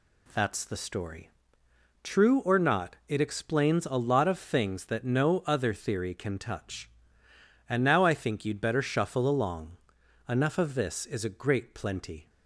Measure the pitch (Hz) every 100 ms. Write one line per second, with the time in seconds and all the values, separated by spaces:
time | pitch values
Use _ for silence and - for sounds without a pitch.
0 | _ _ _ - 101 - - 101 - 104
1 | 85 80 - _ _ _ _ _ _ _
2 | - - 214 269 185 190 165 101 90 -
3 | - 143 147 - - 156 147 170 160 131
4 | 120 127 165 180 - 143 101 95 - 113
5 | 127 127 147 180 - 147 123 104 - 95
6 | 90 87 107 98 - 95 - - - -
7 | _ _ _ - - _ _ 120 131 165
8 | 185 147 117 104 107 101 117 123 131 -
9 | 101 127 131 143 101 85 80 87 _ _
10 | _ _ - 123 151 - 160 131 92 -
11 | - 131 107 - 135 127 - - 104 95
12 | - 78 - _